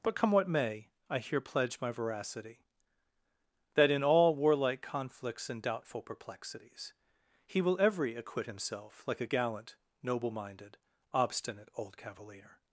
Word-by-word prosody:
But 225 - 0
come 225 -2 +3
what 195 -2 +5
may, 110 - -1 0.2
I 130 - 0
here 135 +4 -2
pledge 130 -1 -1
my 125 -2 -2
veracity 115 0 -7 1.1
that 145 -1 +8
in 140 -1 +2
all 165 +3 +7
warlike 140 -3 +3
conflicts 130 -3 -7
and 115 - -7
doubtful - - -5
perplexities - - -12 0.5
he 190 - 0
will 180 +1 +2
every 185 - +3
acquit 120 - -6
himself 105 -5 -8
like - - -2
a - - -2
gallant, 115 -3 -2 0.3
noble 120 -1 -2
minded, 100 -1 -11 0.4
obstinate - - -1
old - - -9
cavalier. 100 -1 -16
125 Hz, 140 wpm, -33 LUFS, 110-150 Hz, 1.1 s, that